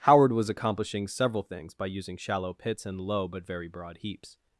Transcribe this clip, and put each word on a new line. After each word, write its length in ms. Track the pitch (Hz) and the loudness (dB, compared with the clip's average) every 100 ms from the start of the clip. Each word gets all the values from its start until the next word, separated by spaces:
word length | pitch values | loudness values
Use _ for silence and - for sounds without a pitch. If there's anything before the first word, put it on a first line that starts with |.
Howard 280 | - 143 131 | 10 8 8
was 160 | 113 107 | 4 0
accomplishing 580 | 104 113 104 107 104 101 | 0 -2 0 -2 -4 -4
several 360 | - 127 110 | 0 0 0
things 320 | - 90 80 | -6 -12 -14
by 100 | - | -8
using 320 | 95 95 95 90 | -6 -6 -8 -10
shallow 380 | - 98 92 | -4 -2 -4
pits 320 | 90 113 110 104 | -6 -6 -6 -6
and 120 | 95 | -8
low 300 | 92 104 92 | -2 -2 -2
but 160 | 92 | -6
very 240 | 87 90 85 | -8 -8 -8
broad 300 | 87 85 85 | -12 -14 -10
heaps. 400 | 104 95 - - _ | -10 -10 -16 -20 _